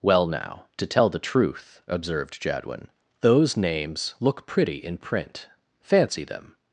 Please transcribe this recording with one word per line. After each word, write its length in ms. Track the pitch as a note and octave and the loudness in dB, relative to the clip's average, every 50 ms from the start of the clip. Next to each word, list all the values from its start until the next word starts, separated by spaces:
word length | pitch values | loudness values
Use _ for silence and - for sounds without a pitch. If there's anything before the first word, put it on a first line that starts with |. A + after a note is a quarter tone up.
| - | 4
"Well 220 | G2 F#2+ F2+ F2+ | 4 4 4 2
now, 400 | E2 D#2 - - - - - - _ _ | 0 -4 -6 -8 -10 -14 -16 -20 _ _
to 100 | - G2+ | -8 -8
tell 220 | - - - A#2 G2+ | 0 2 2 2 2
the 100 | - E2+ | 0 -4
truth," 640 | - - - C3 A2 D2 C2+ - - - - _ _ - | -8 0 2 2 2 2 0 -8 -18 -20 -20 _ _ -6
observed 520 | F2 F2 D#2+ F2 E2 D2+ C2+ - - - | -6 -6 -4 -4 -6 -6 -6 -8 -12 -8
Jadwin, 460 | - D2+ C#2+ C2 - - A#1+ - - _ _ _ _ _ _ _ | -6 -6 -6 -6 -8 -10 -12 -12 -14 _ _ _ _ _ _ _
"those 360 | - A#2 A#2+ C#3+ D#3+ C#3 - | 4 6 6 6 6 4 2
names 580 | A2 F#2+ E2+ D#2+ D#2 D2+ D#2 D#2+ - - - - _ | 0 0 0 0 -2 -4 -6 -8 -8 -10 -10 -8 _
look 260 | A#2+ C3+ - - _ | 0 0 0 -2 _
pretty 300 | - - G3 E3 - D2+ | -2 0 0 0 0 -2
in 220 | - - E2+ F2 - | -8 -8 -10 -10 -10
print; 500 | - - A#2+ G2 - - - - - - _ _ _ _ _ _ | -6 -4 -4 -4 -4 -6 -14 -18 -20 -20 _ _ _ _ _ _
fancy 400 | _ - G3 G3 D3 G2+ - - | _ 2 4 4 4 2 -2 -10
them. 320 | D2 - G2+ C2 F#2+ G2+ _ _ _ _ | -8 -10 -12 -14 -14 -18 _ _ _ _